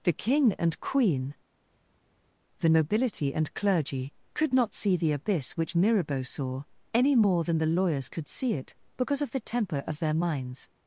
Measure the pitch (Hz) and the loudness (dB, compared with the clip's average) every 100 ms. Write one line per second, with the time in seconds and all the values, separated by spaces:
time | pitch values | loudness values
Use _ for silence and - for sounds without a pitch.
0 | - - 214 294 262 - 170 - - 277 | 0 -2 0 4 4 2 -2 -2 -2 2
1 | 226 135 131 - _ _ _ _ _ _ | 2 2 -4 -10 _ _ _ _ _ _
2 | _ _ _ _ _ _ 160 160 151 214 | _ _ _ _ _ _ 2 4 2 0
3 | 247 - 139 160 156 - 202 180 143 131 | 0 -2 -2 -2 -4 -2 0 0 0 -6
4 | 131 _ _ - 302 254 226 - 208 180 | -8 _ _ -4 0 2 0 -2 0 2
5 | 156 143 - 180 131 - 165 165 202 220 | 2 0 0 -2 -2 -4 -2 2 2 2
6 | 156 135 131 - 131 131 - - _ 233 | 0 -4 -4 -4 -4 -4 -10 -20 _ 0
7 | 269 262 208 175 165 165 156 170 190 143 | 2 4 4 2 2 2 2 2 2 0
8 | 139 - 151 - 254 156 107 - - - | -4 -6 -6 -4 -2 -2 -6 -18 -20 -6
9 | 247 285 277 214 - 240 208 143 - 156 | -2 -2 -2 -4 -4 -4 -2 -2 -4 -4
10 | 156 156 175 143 127 123 - _ | 0 0 0 -2 -6 -10 -14 _